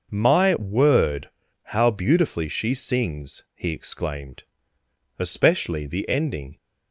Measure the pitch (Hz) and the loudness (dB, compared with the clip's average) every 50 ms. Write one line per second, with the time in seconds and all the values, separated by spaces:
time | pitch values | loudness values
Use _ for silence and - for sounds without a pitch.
0 | _ _ 104 101 110 123 147 180 190 196 180 - 107 98 101 117 143 151 135 107 | _ _ -4 2 4 4 4 6 4 2 2 0 -2 -2 2 4 4 6 6 4
1 | 82 76 73 71 - - _ _ _ _ _ _ _ - - 107 117 123 107 95 | 4 2 0 -4 -8 -12 _ _ _ _ _ _ _ -4 0 2 2 2 2 0
2 | 92 107 156 - 87 - - 87 80 76 - - - 113 135 - - - 123 127 | 2 2 4 4 2 0 0 -4 -4 -2 -4 -4 -2 -2 -2 -2 -2 -2 0 0
3 | 120 87 76 76 71 67 - - _ _ _ _ - 85 80 71 - - - - | 0 -2 -4 -6 -8 -10 -12 -14 _ _ _ _ -4 -4 -4 -4 -6 -10 -6 -4
4 | 87 78 73 71 69 67 65 - _ _ _ _ _ _ _ _ _ _ _ _ | -4 -4 -4 -6 -10 -12 -14 -18 _ _ _ _ _ _ _ _ _ _ _ _
5 | _ _ _ - 113 - - - - 151 180 - - - 82 76 76 71 82 95 | _ _ _ -6 -6 -6 -2 2 2 2 2 2 -4 -4 -4 -4 -4 -4 -4 -4
6 | - - 90 139 160 147 95 76 69 67 67 _ _ _ _ _ _ _ | -2 0 -2 0 0 -2 -4 -6 -8 -10 -14 _ _ _ _ _ _ _